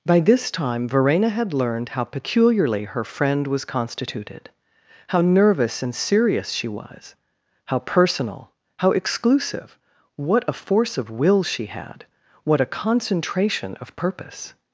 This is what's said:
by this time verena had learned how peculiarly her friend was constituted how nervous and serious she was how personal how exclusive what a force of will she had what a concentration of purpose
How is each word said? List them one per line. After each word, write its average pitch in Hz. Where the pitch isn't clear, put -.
by 175
this 208
time 123
verena 139
had 214
learned 120
how 127
peculiarly 147
her 113
friend 143
was 135
constituted -
how 180
nervous 180
and 123
serious 202
she -
was -
how 127
personal -
how 185
exclusive -
what 175
a -
force 220
of 113
will 170
she -
had -
what 151
a 127
concentration 202
of -
purpose -